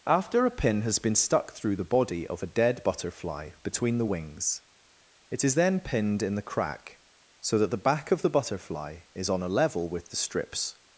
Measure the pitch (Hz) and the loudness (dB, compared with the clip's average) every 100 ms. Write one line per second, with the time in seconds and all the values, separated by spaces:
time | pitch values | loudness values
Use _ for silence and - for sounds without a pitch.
0 | - 170 190 240 247 240 123 107 113 - | 4 2 4 2 2 2 2 2 0 0
1 | 113 107 - 160 - - 113 95 87 127 | 2 2 4 2 0 -4 -2 -2 0 0
2 | 123 87 80 87 90 - 120 123 95 92 | 2 -4 -4 -6 -2 2 2 2 -2 -2
3 | 92 - 85 73 76 - - - 120 120 | -8 -8 -8 -8 -10 -8 -6 -2 0 0
4 | 113 87 78 76 - - _ _ _ _ | 0 -2 -6 -6 -6 -6 _ _ _ _
5 | _ _ _ 123 139 135 180 190 - 117 | _ _ _ -2 2 4 2 2 0 0
6 | 107 101 101 101 - - 82 - - - | 2 0 0 -2 -2 -2 -2 -6 -14 -20
7 | _ _ _ _ - 110 101 107 131 147 | _ _ _ _ -2 2 2 2 0 0
8 | - 175 170 151 - 98 - 78 73 80 | 0 0 2 0 0 -8 -6 -8 -8 -12
9 | - 92 95 92 90 101 156 87 85 85 | -14 -6 -2 0 0 2 2 0 -4 -4
10 | - - - - - - - - _ | -6 -6 -4 -4 -4 -6 -8 -10 _